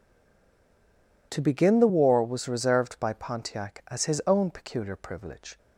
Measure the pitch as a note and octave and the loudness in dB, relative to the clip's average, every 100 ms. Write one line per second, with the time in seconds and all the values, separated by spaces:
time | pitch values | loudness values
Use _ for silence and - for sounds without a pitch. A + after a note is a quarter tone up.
0 | _ _ _ _ _ _ _ _ _ _ | _ _ _ _ _ _ _ _ _ _
1 | _ _ _ - C#3+ C3 F3 A3+ A#3 F3 | _ _ _ -2 -2 2 4 6 4 6
2 | C#3 B2 A#2 B2 - A#2+ B2+ B2+ A#2 - | 6 4 2 -4 -4 -2 2 2 0 -4
3 | A2 G#2+ - A#2+ - A2 G2+ - - B2+ | -6 -6 -8 -10 -8 -10 -12 -14 -14 -8
4 | - D3+ - G3 F#3 - - B2+ G2 F#2+ | -4 -2 0 0 0 -6 -10 -8 -8 -10
5 | - F#2+ F2 C2 - - _ | -10 -12 -12 -16 -18 -20 _